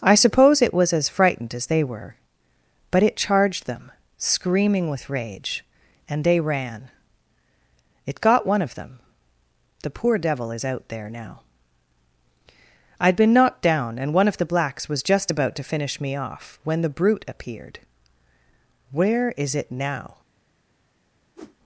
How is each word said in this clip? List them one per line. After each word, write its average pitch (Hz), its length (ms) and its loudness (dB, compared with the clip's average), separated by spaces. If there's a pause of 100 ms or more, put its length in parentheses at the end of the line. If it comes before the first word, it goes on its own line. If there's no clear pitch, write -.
I 202 120 6
suppose 262 480 6
it 208 100 2
was 175 200 2
as 151 160 0
frightened 175 440 0
as 123 140 -6
they 160 160 2
were, 113 320 -8 (760)
but 185 140 4
it 208 120 2
charged 196 520 0
them, 123 240 -10 (260)
screaming 190 720 0
with 139 220 -8
rage, 113 520 -8 (460)
and 151 140 -4
they 170 160 4
ran. 131 480 -6 (1200)
It - 140 -10
got 240 260 2
one 196 160 0
of 135 100 -6
them. 123 240 -14 (840)
The 147 80 -6
poor 233 260 -2
devil 143 340 -4
is 117 140 -6
out 131 220 -6
there 110 200 -10
now. 113 340 -14 (1600)
I'd 180 160 4
been 220 180 4
knocked 254 280 4
down 127 380 0
and 139 120 -4
one 185 160 4
of 202 100 -2
the 175 80 0
blacks 156 440 -4
was 147 140 -4
just 196 280 0
about 143 280 0
to 139 60 -8
finish 147 360 -4
me 139 160 -4
off - 480 -12
when 160 180 -2
the 165 80 0
brute 185 380 0
appeared." - 520 -14 (1120)
"Where 220 420 0
is 143 200 -4
it 147 160 -4
now?" 131 460 -8 (1500)